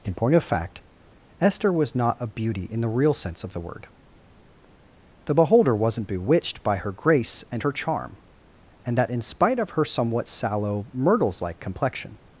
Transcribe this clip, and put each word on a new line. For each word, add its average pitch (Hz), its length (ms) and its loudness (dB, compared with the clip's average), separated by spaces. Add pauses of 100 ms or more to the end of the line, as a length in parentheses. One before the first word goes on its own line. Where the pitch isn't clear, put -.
In 95 100 -4
point 123 220 2
of 170 80 6
fact, - 380 -4 (580)
Esther 196 320 2
was 156 240 0
not 120 240 2
a 120 80 -4
beauty 107 380 -4
in 113 160 -4
the 117 60 -2
real 131 260 2
sense - 300 -6
of 92 100 -10
the 87 60 -6
word. - 280 -12 (1400)
The 151 80 0
beholder 165 420 6
wasn't 110 320 0
bewitched 101 560 0
by 101 140 0
her 101 140 -6
grace 131 600 0
and 117 120 -6
her 139 80 0
charm, - 480 -6 (680)
and 120 120 0
that 123 120 2
in 120 120 -2
spite 233 380 0
of 214 120 -4
her 156 140 2
somewhat 117 420 -2
sallow, 104 640 -2
myrtles 131 500 2
like 85 180 -6
complexion. - 580 -6 (240)